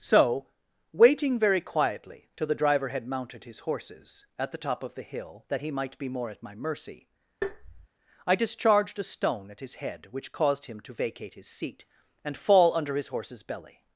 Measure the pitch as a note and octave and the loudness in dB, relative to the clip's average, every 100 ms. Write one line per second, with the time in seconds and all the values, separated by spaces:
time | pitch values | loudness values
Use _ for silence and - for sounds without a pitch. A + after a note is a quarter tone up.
0 | - G#3 B2+ C3 - _ _ _ _ D#3+ | 6 6 6 0 -6 _ _ _ _ 8
1 | A#3+ D4 C#4 A#3+ G#3+ F#3 - D#3 C3+ G#2 | 8 8 0 2 4 2 2 2 2 0
2 | - - _ - D3 D3+ D3+ D3 C3 B2+ | -12 -20 _ -6 -2 2 4 2 0 -4
3 | A#2 C3 B2 A2+ B2 A2 - C#3 - E2 | -4 -6 -6 -12 -12 -8 -4 -4 -6 -10
4 | - - - - C3+ D#3 D3 B2 B2+ - | -10 -12 -12 -6 -6 -4 -4 -4 -6 -10
5 | A2 B2+ F2 G2 _ C#3 D3+ C#3 C3+ - | -8 -10 -10 -16 _ -6 -4 -4 -6 -6
6 | C3+ C3 A#2+ G#2 A2 G#2 D3 D3+ - D#2+ | -6 -4 -6 -8 -14 -8 -6 -6 -6 -10
7 | _ _ _ _ G4 - - - - _ | _ _ _ _ -6 -6 -18 -20 -20 _
8 | _ _ - F#3+ A3+ - A3+ G#3 G3+ - | _ _ -2 0 0 0 4 4 2 -6
9 | - - F3 A2 G2 G#2 C3 - C3 E2+ | -6 -2 -2 -2 -10 -12 -10 -8 -8 -10
10 | F#2+ B2+ - - D3 C#3+ - G#2+ - A#2+ | -10 -10 -10 0 0 0 -6 -14 -12 -6
11 | A#2+ - G#2 - - - D3 - - _ | -6 -6 -14 -6 -2 0 -2 -10 -20 _
12 | _ _ D3+ C#3+ - G3 E3+ D#3+ D3 C#3 | _ _ -10 -6 6 8 8 4 -2 -4
13 | C3 B2 - A#2+ - G#2 D#2 _ _ | -4 -6 -6 -10 -10 -10 -10 _ _